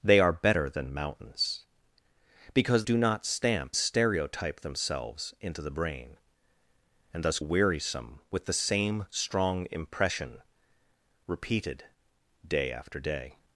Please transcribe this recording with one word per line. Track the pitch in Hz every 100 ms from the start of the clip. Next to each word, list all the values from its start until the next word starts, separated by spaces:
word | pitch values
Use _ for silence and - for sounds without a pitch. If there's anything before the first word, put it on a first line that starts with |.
They | 104 101
are | 90
better | 82 101 92 71
than | 71 65
mountains, | 69 73 - 57 - - - _ _ _ _ _ _ _ _ -
because | - 131 120
do | 107 117
not | 113 107
stamp | - - 120 104 67
stereotype | - - 117 117 90 73 - 82 -
themselves | 76 69 - 69 58 60 - -
into | 98 82
the | 76
brain, | 71 85 67 62 - _ _ _ _ _ _ _ _ _
and | 82
thus | 80 -
wearisome | 76 90 101 78 - 65 58 69 _
with | - -
the |
same | - - 101 104 107 101
strong | - - 98 92 90 90
impression, | 90 78 - 95 - 65 58 _ _ _ _ _ _ _ _ -
repeated | 87 - 113 90 - - _ _ _ _ _ -
day | 76 65
after | 60 - -
day. | 73 73 65 - _